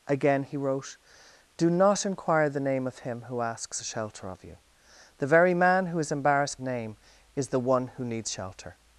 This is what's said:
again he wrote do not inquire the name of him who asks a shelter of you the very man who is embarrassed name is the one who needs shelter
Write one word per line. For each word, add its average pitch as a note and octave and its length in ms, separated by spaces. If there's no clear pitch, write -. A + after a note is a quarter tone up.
again C#3 360
he C#3 140
wrote C3+ 400
do E3 120
not F#3 360
inquire D#3+ 440
the C#3+ 100
name C3+ 280
of B2 120
him A#2+ 240
who A#2+ 180
asks A#2 380
a - 40
shelter G#2+ 440
of F#2 160
you F2 140
the C#3+ 80
very E3+ 260
man F3+ 320
who E3+ 140
is D3+ 120
embarrassed C#3+ 480
name A#2+ 380
is C#3 140
the C3 100
one B2+ 280
who B2+ 160
needs A2+ 280
shelter - 480